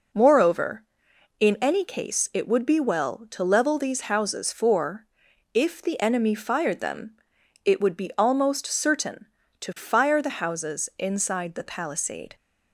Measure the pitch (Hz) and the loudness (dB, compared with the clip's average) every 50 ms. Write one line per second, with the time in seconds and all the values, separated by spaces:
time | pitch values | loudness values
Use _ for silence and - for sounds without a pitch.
0 | _ _ _ 202 233 285 302 254 185 170 175 - - - - 220 _ _ _ _ | _ _ _ 6 6 8 8 8 6 4 4 0 -4 -4 -6 -10 _ _ _ _
1 | _ _ _ _ _ _ _ _ 214 208 202 208 247 277 339 403 359 - - - | _ _ _ _ _ _ _ _ 2 2 4 2 0 0 2 0 -2 -4 -6 -8
2 | - - - - - - - 196 - - 220 254 240 - 311 320 277 240 175 160 | -8 -4 -4 -4 -4 -2 -4 -6 -2 0 0 0 2 2 2 2 2 0 0 0
3 | 143 127 - - 233 220 - - 185 180 196 220 247 285 302 294 277 262 262 - | 0 -2 -4 -8 -14 -18 -6 -4 0 4 4 4 4 2 0 -2 -2 -4 -4 -6
4 | - - 208 214 214 190 - - 190 - - - 220 233 214 170 147 147 190 - | -4 -2 -2 -2 -2 -2 -6 -6 -6 -8 -4 0 2 2 2 2 0 -2 -6 -10
5 | _ _ _ _ _ _ _ _ _ _ _ 226 285 339 - - - 349 311 - | _ _ _ _ _ _ _ _ _ _ _ 0 0 0 -4 -4 -6 -6 -2 0
6 | 196 226 240 254 226 220 214 214 - - 240 294 339 254 180 - - 73 71 - | 0 0 2 2 2 0 0 -2 -4 -2 -2 0 0 -2 -2 -2 -6 -8 -6 -8
7 | - 220 _ _ _ _ _ _ _ _ _ _ _ 202 196 - 202 196 170 - | -12 -16 _ _ _ _ _ _ _ _ _ _ _ 2 2 4 2 -2 0 -2
8 | 190 175 - - 208 247 262 269 269 277 277 277 - - - - - 302 302 294 | -8 -4 0 2 2 4 4 2 2 0 0 -2 -6 -6 -6 -2 0 0 0 0
9 | - 143 92 - - _ _ _ _ _ _ _ - - 180 - - - - 226 | -2 -8 -8 -12 -18 _ _ _ _ _ _ _ -12 -12 -12 -12 -4 2 2 4
10 | 262 294 302 302 277 190 - - 180 170 170 160 160 151 151 151 - - _ - | 4 4 2 0 0 -2 -6 -4 -6 -6 -4 -6 -6 -8 -6 -6 -8 -8 _ -6
11 | 185 190 196 202 - - 190 180 175 170 170 - - - - - 170 151 143 - | -4 -4 -2 -2 -2 -2 -4 -4 -6 -8 -8 -10 -10 -10 -8 -8 -8 -6 -6 -6
12 | - - - 82 - - - _ _ _ _ _ _ _ | -6 -6 -8 -10 -12 -16 -18 _ _ _ _ _ _ _